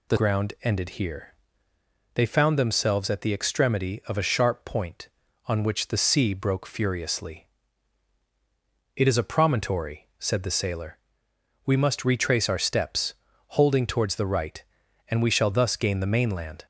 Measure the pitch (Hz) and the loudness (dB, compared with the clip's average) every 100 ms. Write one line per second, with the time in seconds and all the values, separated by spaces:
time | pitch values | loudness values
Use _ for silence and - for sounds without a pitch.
0 | _ 113 107 98 101 - 120 95 90 - | _ 2 4 2 0 -2 -2 0 -2 -4
1 | 90 73 - _ _ _ _ _ _ _ | -6 -6 -14 _ _ _ _ _ _ _
2 | _ - 120 - 151 147 120 - 113 101 | _ -2 0 4 4 4 2 0 0 0
3 | 98 104 110 101 - - 131 104 92 101 | 0 -2 -2 -2 -2 2 2 2 -2 -6
4 | - 101 92 - 120 117 - 117 87 - | -6 -4 -2 2 0 0 -6 -4 -4 -10
5 | - _ _ _ - 110 107 104 - 107 | -20 _ _ _ -2 0 0 -2 -2 -2
6 | - 156 117 95 101 95 - - 101 90 | 2 2 2 0 -2 -2 -6 -4 -2 -2
7 | 80 - 87 78 _ _ _ _ _ _ | -6 -6 -8 -14 _ _ _ _ _ _
8 | _ _ _ _ _ _ _ _ _ - | _ _ _ _ _ _ _ _ _ 2
9 | 131 120 107 - 160 123 - 92 76 73 | 2 2 0 2 2 2 -2 -4 -4 -10
10 | _ _ - 101 92 - 95 85 80 - | _ _ -4 -4 -2 -4 -4 -6 -10 -16
11 | _ _ _ _ _ _ - 135 143 - | _ _ _ _ _ _ 0 2 2 0
12 | 127 123 - 120 - 95 - 113 82 - | 0 0 2 2 2 -2 0 -2 -2 -4
13 | - - _ _ _ - 147 135 120 - | -6 -10 _ _ _ 2 4 4 0 0
14 | 104 - 98 92 78 - _ _ _ _ | -2 -2 -2 -2 -4 -12 _ _ _ _
15 | _ 113 117 - 107 104 123 - 107 98 | _ 0 2 2 2 2 0 0 0 0
16 | 98 113 120 90 80 78 | 0 0 0 -2 -8 -12